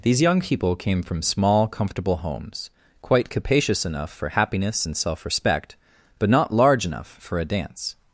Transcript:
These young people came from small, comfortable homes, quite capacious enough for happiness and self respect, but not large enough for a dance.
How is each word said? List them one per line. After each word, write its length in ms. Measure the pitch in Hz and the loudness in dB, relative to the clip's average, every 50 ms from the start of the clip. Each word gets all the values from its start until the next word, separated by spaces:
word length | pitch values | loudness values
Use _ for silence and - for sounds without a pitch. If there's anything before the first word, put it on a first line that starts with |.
These 200 | - 117 127 127 | 2 2 2 4
young 200 | 160 170 180 185 | 4 4 4 2
people 340 | - - 139 - - 90 90 | 2 0 -2 0 2 0 0
came 280 | - - 101 95 92 87 | 0 0 0 0 0 0
from 180 | - 87 82 | -2 -4 -4
small, 460 | 82 - - 104 98 101 104 107 110 | -2 -2 0 2 2 4 4 4 2
comfortable 500 | 110 - - 107 95 - - 90 95 90 | 0 -2 -4 -4 -4 -4 -4 -2 -2 -2
homes, 540 | 80 87 82 69 57 - - - - - - _ _ _ _ _ _ | 0 -2 -6 -6 -6 -10 -12 -12 -14 -14 -14 _ _ _ _ _ _
quite 280 | - - 131 123 - - | 0 2 2 2 2 0
capacious 560 | - - - - 135 147 - - 104 - - | -6 -6 0 2 2 2 2 2 -2 -2 -2
enough 260 | 87 78 71 76 78 | -4 -4 -6 -6 -8
for 180 | - - - 76 | -8 -8 -8 -2
happiness 580 | - 104 107 - - 95 95 101 - - - | 0 0 0 0 0 -2 -2 -2 -2 -4 -6
and 100 | 80 76 | -4 -6
self 300 | - - 85 80 - - | -4 -4 -4 -6 -6 -6
respect, 500 | 82 - - - 110 80 76 - - - _ _ _ _ _ _ _ _ _ | -6 -6 0 0 0 0 0 -2 -10 -20 _ _ _ _ _ _ _ _ _
but 120 | 107 101 | 2 4
not 240 | 120 143 156 - 107 | 4 4 2 2 2
large 320 | 113 127 143 139 120 - | 4 6 6 4 2 0
enough 320 | 87 71 55 - - - - | -6 -6 -8 -10 -14 -20 -20
for 200 | - - 92 85 | -10 -6 -4 -4
a 60 | 82 | -2
dance. 520 | 76 101 98 78 - - - - - - _ _ _ | -2 -2 -4 -4 -6 -12 -12 -12 -12 -12 _ _ _